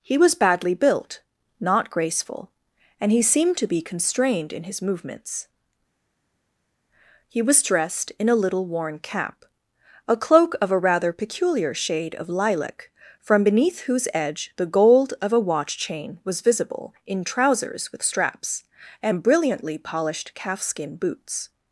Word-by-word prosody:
He 270 - -1
was 345 +1 +6
badly 180 - +3
built, 280 +10 0 0.4
not - - +1
graceful, 165 -1 -3 0.5
and 205 - +1
he 235 +1 +4
seemed 305 +10 +4
to 220 - -1
be 170 -3 -1
constrained 175 +1 -1
in 160 - -9
his 200 +3 -8
movements. 185 -2 -6 1.8
He 230 -2 -2
was 285 +3 +7
dressed 180 -5 -1
in 215 +3 0
a 235 - +5
little 185 -3 0
worn 160 -3 -6
cap, 480 - -7 0.6
a 230 - +4
cloak 325 +8 +5
of 200 -2 0
a 190 - +3
rather 175 -2 +2
peculiar 220 - -2
shade 160 -2 -3
of 155 +3 -11
lilac, 195 - -3 0.3
from 210 -1 +3
beneath 240 - +3
whose 255 -1 -1
edge 155 0 -4
the 180 - -2
gold 235 +9 +6
of 205 +3 -3
a 235 - +6
watch 160 -9 -1
chain 165 -1 -7
was 185 -2 -4
visible; 240 - -1
in 190 -2 -5
trousers 265 - 0
with - - -16
straps, - - -1 0.4
and 210 -6 -1
brilliantly 255 - +2
polished 160 -1 -6
calfskin 190 +1 -5
boots. - - -5
200 Hz, 145 wpm, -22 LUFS, 170-250 Hz, 1.8 s, was